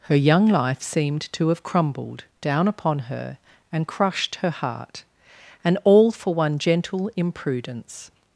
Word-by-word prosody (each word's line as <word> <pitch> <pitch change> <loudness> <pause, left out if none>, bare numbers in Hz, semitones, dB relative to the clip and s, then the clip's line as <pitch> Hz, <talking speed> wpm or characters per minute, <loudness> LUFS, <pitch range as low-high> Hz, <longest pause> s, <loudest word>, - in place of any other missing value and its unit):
Her 150 - +2
young 155 +8 +5
life 135 -11 +2
seemed 150 -1 -3
to 165 -1 0
have 165 0 0
crumbled 140 - -3 0.2
down 150 +6 +1
upon 190 -8 -1
her 65 - -9 0.3
and 160 0 -3
crushed 190 -5 -1
her 185 - -2
heart, 155 - -8 0.6
and 175 +2 +2
all 215 +3 +8
for 190 -4 -4
one 155 -3 0
gentle 175 +6 -1
imprudence. 130 -9 -6
160 Hz, 145 wpm, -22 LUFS, 145-180 Hz, 0.6 s, all